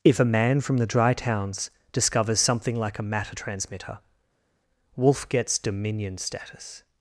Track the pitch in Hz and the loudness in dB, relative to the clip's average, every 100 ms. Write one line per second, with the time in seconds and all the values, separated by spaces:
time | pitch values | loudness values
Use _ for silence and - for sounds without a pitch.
0 | 165 131 120 113 117 143 131 131 113 123 | 6 6 4 4 4 2 2 0 2 4
1 | 117 127 123 107 98 98 - _ _ - | 2 2 0 -2 -2 -6 -10 _ _ -2
2 | - 120 110 110 - 120 - 117 107 - | 0 0 2 2 2 0 -2 -2 -4 -4
3 | 104 107 101 - - 98 - 95 - - | -4 -4 -4 -8 -8 -8 -8 -10 -12 -14
4 | _ _ _ _ _ _ _ _ _ - | _ _ _ _ _ _ _ _ _ 4
5 | 131 131 - 127 117 - 117 101 107 107 | 4 4 0 -2 0 -2 -2 -2 -2 -2
6 | 101 92 - - - - - - _ _ | -4 -6 -10 -10 -14 -18 -18 -18 _ _